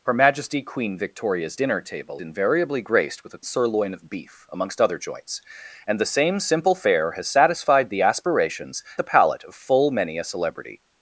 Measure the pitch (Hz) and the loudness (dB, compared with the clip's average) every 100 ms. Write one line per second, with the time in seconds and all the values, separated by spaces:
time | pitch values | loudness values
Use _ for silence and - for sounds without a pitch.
0 | - 120 139 139 - 143 135 - 110 92 | -2 4 4 4 -4 -6 -6 -6 -4 -4
1 | 98 - 110 92 80 - 135 98 - 85 | -6 -4 -2 0 -2 -2 -2 -2 -4 -12
2 | 69 71 82 78 98 160 160 139 101 110 | -10 -12 -10 -2 2 2 0 -4 2 2
3 | 73 - - - - 135 120 107 101 90 | 2 -6 -16 -14 -6 0 0 0 -2 -6
4 | 82 95 69 - - 90 92 - 107 82 | -10 -10 -10 -20 -14 -6 -6 2 2 2
5 | - 64 - - - - - - - 107 | -8 -12 -12 -14 -14 -20 -20 -12 -4 -2
6 | 107 - 160 196 - 160 175 180 107 85 | 0 2 0 0 0 0 2 2 2 2
7 | 82 87 90 135 160 175 - 139 117 98 | 0 -4 0 4 4 2 2 2 2 2
8 | 95 110 180 135 80 - 67 - - - | 2 2 0 0 0 -2 -12 -14 -10 -8
9 | - 143 82 - - - - 131 143 120 | 2 4 4 2 -10 -20 2 2 4 0
10 | 85 80 85 92 85 - 55 52 _ _ | -2 -4 -6 -4 -4 -6 -16 -18 _ _